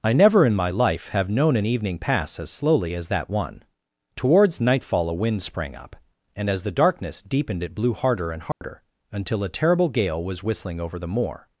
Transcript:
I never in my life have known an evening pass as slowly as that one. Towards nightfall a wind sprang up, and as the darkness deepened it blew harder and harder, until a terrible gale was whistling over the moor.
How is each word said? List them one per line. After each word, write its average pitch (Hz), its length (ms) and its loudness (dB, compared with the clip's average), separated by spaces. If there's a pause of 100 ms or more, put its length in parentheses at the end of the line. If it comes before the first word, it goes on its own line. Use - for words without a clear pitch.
I 113 100 2
never 190 340 8
in 110 80 4
my 90 160 0
life 95 380 0
have 95 200 0
known 135 260 2
an 104 100 0
evening 107 340 -2
pass 107 400 -2
as 76 100 -4
slowly 110 460 0
as 85 140 -6
that 87 200 -2
one. 82 320 -4 (540)
Towards 175 440 4
nightfall 117 500 0
a 82 40 -2
wind 101 300 -2
sprang 73 320 -6
up, - 200 -18 (400)
and 104 140 -2
as 95 140 -2
the 101 80 -2
darkness 131 500 0
deepened 135 400 -2
it 85 140 -6
blew 113 180 0
harder 101 380 0
and 82 100 -8
harder, - 400 -10 (300)
until 101 320 -4
a 95 60 -4
terrible 170 400 2
gale 90 340 0
was 92 200 -6
whistling 87 360 -4
over 85 180 -6
the 85 100 -6
moor. 101 400 -4 (120)